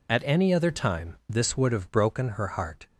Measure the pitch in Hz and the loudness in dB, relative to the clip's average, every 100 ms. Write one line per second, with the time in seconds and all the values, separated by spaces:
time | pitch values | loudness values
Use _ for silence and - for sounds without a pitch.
0 | - 120 139 160 190 175 170 - 113 85 | 0 -2 2 2 4 4 2 0 -2 -2
1 | 85 - - 107 117 - 131 113 90 110 | -6 -14 -4 -2 -2 0 0 0 0 2
2 | 107 - 127 104 98 - 78 - - | 2 0 -4 -4 -4 -4 -6 -8 -20